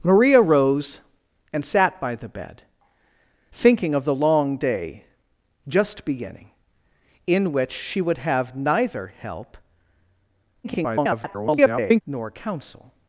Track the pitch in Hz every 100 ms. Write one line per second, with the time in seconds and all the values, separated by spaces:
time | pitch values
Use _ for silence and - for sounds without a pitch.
0 | 170 190 262 262 180 147 135 139 143 -
1 | _ _ _ _ _ 156 - 202 185 -
2 | 127 117 113 - 80 - _ _ _ _
3 | _ _ _ _ _ - 240 240 170 143
4 | 135 135 151 156 139 135 139 104 85 64
5 | _ _ _ _ _ _ - 170 208 -
6 | - 131 104 98 101 _ _ _ _ _
7 | _ _ - 185 190 139 131 - - 202
8 | 170 156 151 131 123 127 139 180 247 113
9 | 92 - 113 85 - - _ _ _ _
10 | _ _ _ _ _ _ - - 151 113
11 | 143 113 - 101 107 143 269 117 101 220
12 | - 135 110 - 220 165 - - 123 _